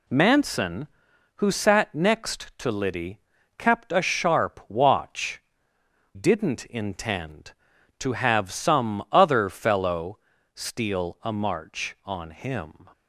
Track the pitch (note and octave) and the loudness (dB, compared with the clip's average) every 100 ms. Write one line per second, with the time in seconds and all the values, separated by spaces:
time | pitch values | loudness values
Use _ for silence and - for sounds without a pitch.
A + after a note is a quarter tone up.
0 | _ B2+ F#3+ D4 C#4 - F#2 F2 D3 _ | _ 2 4 4 2 -4 -4 -6 -10 _
1 | _ _ _ - G3+ - G#3+ G#3 - C#3+ | _ _ _ -4 -2 2 4 4 0 0
2 | F#3+ A3 - - - - C3 G2+ G2+ F2+ | 0 0 -4 -12 -14 -6 -6 -2 -4 -4
3 | F2 G#2 _ _ _ - A#3 A#3 _ F3+ | -10 -12 _ _ _ -2 0 0 _ -2
4 | E3 - F3+ D3+ F#2+ - - G#2 C#3 F#2+ | 0 -2 2 2 0 -6 -10 2 4 4
5 | - - - - _ _ _ _ _ _ | -2 -10 -10 -10 _ _ _ _ _ _
6 | _ F#2+ B2 G#3+ F#3 A2+ - A#2 G#2 F#2 | _ -2 0 2 0 -4 -8 -6 -6 -6
7 | A#2 F#2+ D#2+ D2+ - _ _ _ _ _ | -4 -4 -6 -16 -20 _ _ _ _ _
8 | C3 G#2+ B2+ A2 F#2 - - D3+ A2+ G2+ | -6 0 2 2 0 -4 2 2 2 -4
9 | - E3+ F#3+ B2 G2 - A2+ G2+ F#2 F2 | 2 4 6 4 0 -2 0 2 2 -2
10 | E2+ A2 _ _ _ - - - G#2+ F#2+ | -6 -12 _ _ _ -12 -10 -6 -2 -2
11 | F2 - A#2 G#2 G#2 E2+ D#2+ - - - | -4 -6 -6 -4 -4 -4 -8 -10 -12 -12
12 | - F#2+ E2 D#2 B2 B2 D#2 - F#2 _ | -10 -10 -10 -12 -8 -8 -10 -18 -20 _